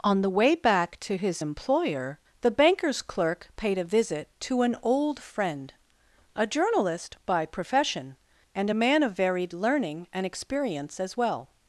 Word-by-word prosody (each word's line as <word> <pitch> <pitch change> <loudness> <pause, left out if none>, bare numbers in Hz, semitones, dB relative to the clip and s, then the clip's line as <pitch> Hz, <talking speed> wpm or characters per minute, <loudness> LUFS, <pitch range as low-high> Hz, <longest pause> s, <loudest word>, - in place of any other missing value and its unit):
On 200 -2 +4
the 195 - +2
way 220 - +5
back 205 - +2
to 200 - -3
his 185 -5 -2
employer, 155 - -2 0.2
the 240 - +5
banker's 310 - +4
clerk 175 -2 -3
paid 205 -3 -1
a 180 - -1
visit 170 -5 0
to 250 -1 0
an 240 -1 +2
old 270 +3 +1
friend 150 -10 -5 0.6
a 215 - +2
journalist 290 - 0
by 175 -5 +1
profession, 185 - -1 0.4
and 200 +2 -1
a - - +1
man 255 +8 +4
of 230 -10 -1
varied 180 -2 0
learning 175 - -1
and 190 0 -3
experience 185 - -5
as 185 +2 -5
well. 240 -1 -2
200 Hz, 160 wpm, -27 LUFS, 175-255 Hz, 0.6 s, way